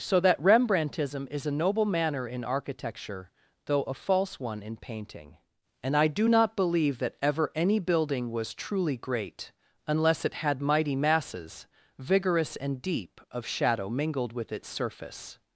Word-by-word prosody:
So 185 -3 +3
that 185 -5 +5
Rembrandtism 160 - +3
is 145 0 -6
a 150 - -1
noble 190 +9 +2
manner 160 -9 0
in 125 +1 -6
architecture, 115 -7 -5 0.4
though 145 -1 +2
a 135 - -5
false 190 +5 0
one 110 -5 -6
in 110 +2 -8
painting; 105 -10 -11 0.5
and 135 +3 0
I 150 +1 +6
do 210 +9 +1
not 225 -1 +5
believe 170 - +2
that - - -3
ever 145 +2 +1
any 180 +7 +3
building 155 - 0
was 115 -1 -4
truly 180 -9 -2
great, 115 -4 -5 0.3
unless 160 +1 +2
it - - -2
had 145 -4 0
mighty 150 0 +2
masses, 140 - -1 0.3
vigorous 175 +2 +2
and 140 -1 -4
deep, 145 - -5
of - - -7
shadow 95 +1 0
mingled 135 -3 -2
with 115 -2 -6
its - - -7
surface. - - -7
145 Hz, 160 wpm, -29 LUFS, 125-170 Hz, 0.5 s, I